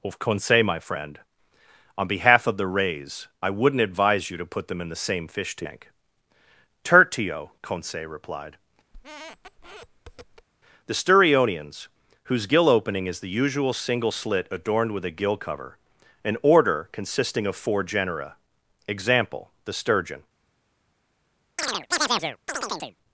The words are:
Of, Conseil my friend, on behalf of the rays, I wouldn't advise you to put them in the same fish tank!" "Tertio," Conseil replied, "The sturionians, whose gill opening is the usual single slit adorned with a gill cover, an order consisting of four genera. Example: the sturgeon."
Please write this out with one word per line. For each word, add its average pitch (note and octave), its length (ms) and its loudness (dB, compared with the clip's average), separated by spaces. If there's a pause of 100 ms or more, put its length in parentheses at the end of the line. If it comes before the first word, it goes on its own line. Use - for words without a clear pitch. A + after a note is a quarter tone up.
Of, G2 160 -8
Conseil A2+ 440 2
my F2+ 160 0
friend, D2 400 -8 (760)
on G2 100 -2
behalf G#2 400 6
of A2 100 -2
the G2 100 -2
rays, F2+ 600 -4 (140)
I F#2 80 -2
wouldn't A#2+ 320 0
advise G2+ 500 2
you F2 60 -10
to E2+ 80 -8
put F#2 220 -8
them F2 140 -8
in E2+ 80 -8
the E2 60 -8
same F2 320 -6
fish - 280 -8
tank!" - 360 -14 (920)
"Tertio," G#2 680 4 (100)
Conseil E2 460 -8
replied, D2+ 500 -12 (2250)
"The A#2 60 -6
sturionians, B2+ 960 4 (380)
whose A#2 220 -2
gill D#3 240 4
opening G2 380 2
is F2 140 -6
the G2 80 -10
usual C3 440 -2
single A#2 380 -2
slit G2+ 400 -2
adorned A2 420 -2
with F#2+ 140 -6
a F2 40 -4
gill G2+ 280 -2
cover, C#2 400 -10 (460)
an A2 180 -2
order A#2 500 6
consisting A2 540 -4
of F#2+ 100 -2
four G2+ 280 -2
genera. F2 520 -4 (520)
Example: G#2 640 0 (120)
the G2+ 100 -8
sturgeon." F2+ 500 -2 (3000)